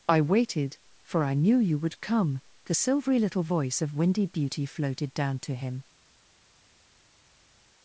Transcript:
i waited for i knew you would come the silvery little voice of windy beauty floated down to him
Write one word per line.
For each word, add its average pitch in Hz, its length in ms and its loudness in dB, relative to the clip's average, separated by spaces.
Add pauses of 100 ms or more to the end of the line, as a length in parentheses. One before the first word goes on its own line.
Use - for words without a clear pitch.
i 165 120 6
waited 156 580 0 (240)
for 160 200 0
i 139 120 0
knew 196 240 4
you 175 180 2
would 156 240 -4
come 180 400 0 (240)
the - 80 -2
silvery 262 480 0
little 190 240 0
voice 160 380 -2
of 151 120 -4
windy 180 340 2
beauty 143 380 -2
floated 139 480 -4
down 139 260 -2
to 135 160 -6
him 127 280 -8 (2000)